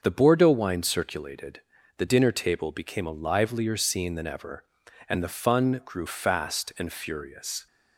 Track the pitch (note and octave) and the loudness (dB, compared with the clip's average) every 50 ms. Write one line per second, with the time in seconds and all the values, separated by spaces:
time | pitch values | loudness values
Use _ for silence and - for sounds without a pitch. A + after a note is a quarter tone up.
0 | - G2+ F2+ - C3 D3+ E3 E3 F3+ E3 C#3+ A2+ A2 F#2 F2+ F2 E2 - - F2 | 0 -2 2 6 8 8 8 8 8 6 6 4 2 0 0 0 -2 -2 -2 -2
1 | D#2+ - - D#2 D2+ C#2 C#2 - - C#2+ - - _ _ _ _ _ _ _ - | -4 -4 -8 -10 -10 -10 -14 -12 -14 -16 -16 -18 _ _ _ _ _ _ _ -6
2 | F#2 F2 B2 B2 C3 A#2+ - - - F#2+ E2+ - D#2+ D#2 D2+ - D#2+ - - G#2+ | 0 4 4 6 6 4 2 0 0 -2 0 0 -2 -6 -6 -8 -12 -8 -6 -6
3 | F2+ D#2+ D#2 D#2 D#2+ D#2 F2 G2+ A2 A2 A#2+ A#2 A2+ A2 A2 G2+ - - - G2 | -6 -6 -8 -6 -4 0 2 2 2 0 -2 -4 -2 -2 -2 -2 -2 -2 -2 -2
4 | F2+ F2 E2+ E2 D#2+ D#2+ C#2 - - C#2+ C#2 - _ _ _ _ _ - - - | -4 -4 -4 -6 -6 -8 -8 -10 -12 -14 -14 -14 _ _ _ _ _ -20 -20 -20
5 | - - - F#2 F2 E2+ - - - A#2+ A#2+ B2+ C3 C3 B2+ B2+ - - - F2+ | -6 -4 -2 -2 -2 -4 -6 0 2 2 4 4 2 2 0 -2 -6 -10 -8 -8
6 | E2 - - - - G2+ F#2 E2+ D2+ D2+ - - - - - - F2+ E2 - - | -8 -8 -8 -2 0 0 0 0 -2 -4 -6 -6 -8 -8 -8 -8 -8 -8 -8 -10
7 | - - D#2 D2+ C#2+ C#2 - - - - - - - _ _ _ _ _ _ | -10 -8 -8 -8 -10 -12 -16 -14 -10 -10 -10 -10 -12 _ _ _ _ _ _